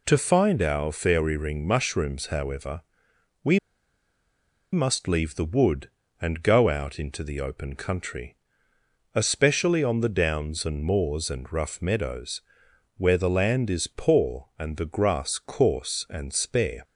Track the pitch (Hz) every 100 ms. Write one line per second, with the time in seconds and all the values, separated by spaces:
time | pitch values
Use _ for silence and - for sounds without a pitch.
0 | - 147 - 180 208 151 80 73 78 -
1 | 92 82 78 76 76 76 78 123 - -
2 | 73 67 - 78 67 67 69 78 _ _
3 | _ _ _ _ 135 190 _ _ _ _
4 | _ _ _ _ _ _ _ 180 131 -
5 | - 85 80 - 80 120 117 71 - _
6 | _ _ 85 80 104 113 117 73 69 -
7 | 73 - 73 71 67 - 69 67 - 92
8 | - 64 64 _ _ _ _ _ _ _
9 | _ 110 - - 143 - 175 170 131 117
10 | 117 92 80 76 76 78 80 73 78 98
11 | 80 76 78 65 65 80 78 - 85 107
12 | 69 62 62 - _ _ _ _ _ -
13 | 90 90 92 92 101 127 110 87 - -
14 | - 151 67 62 - - 78 78 80 -
15 | 101 78 67 - - - 120 67 - -
16 | - 80 73 - - 123 90 58 -